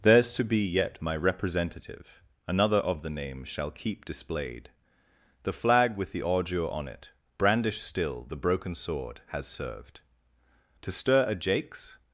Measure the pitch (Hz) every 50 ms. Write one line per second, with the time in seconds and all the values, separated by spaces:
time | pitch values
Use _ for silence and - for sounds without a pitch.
0 | - 107 113 120 120 - - - 123 107 113 107 104 92 85 92 87 - - -
1 | 80 80 80 78 80 92 90 - - 92 82 90 87 82 - - - - - -
2 | - - - - _ _ _ _ _ - 90 95 104 107 104 101 - 90 90 76
3 | 73 80 76 73 71 67 65 65 64 - - - 73 73 - - - 110 101 -
4 | - - 80 - - - 82 76 71 64 60 60 - - _ _ _ _ _ _
5 | _ _ _ _ _ _ _ _ - 104 92 - - 117 120 123 123 120 107 98
6 | 95 - - 90 - 85 90 92 87 82 90 87 82 73 - 76 71 67 52 -
7 | - - _ _ _ _ _ - 98 98 107 117 113 110 101 - - - - 95
8 | 85 73 65 60 57 65 80 71 78 87 92 92 - 92 85 - - - 80 69
9 | 64 60 - - - - - 71 67 - - - 67 62 55 52 - - _ -
10 | _ _ _ _ _ _ _ _ _ _ _ _ _ _ _ _ - - - -
11 | - 131 131 135 131 107 107 87 - 92 95 135 - - - - - - - _
12 | _ _